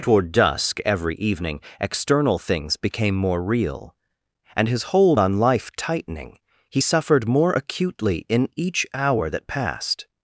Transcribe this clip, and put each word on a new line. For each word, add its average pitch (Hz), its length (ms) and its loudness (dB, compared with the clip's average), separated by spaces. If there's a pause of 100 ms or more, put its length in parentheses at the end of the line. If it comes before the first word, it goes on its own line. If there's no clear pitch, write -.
Toward 98 300 4
dusk 82 520 2
every 85 320 0
evening 85 460 -4 (180)
external 139 600 0
things 78 360 -2
became 104 380 -2
more 95 260 0
real, 95 540 -4 (600)
and 110 120 2
his 117 220 -4
hold 185 320 6
on 98 220 2
life 120 360 2
tightening, 80 600 -8 (320)
he 135 140 0
suffered 143 480 2
more 151 240 4
acutely 107 760 -2
in 120 280 2
each 175 360 -2
hour 131 380 0
that - 160 -6
passed. - 600 -6 (160)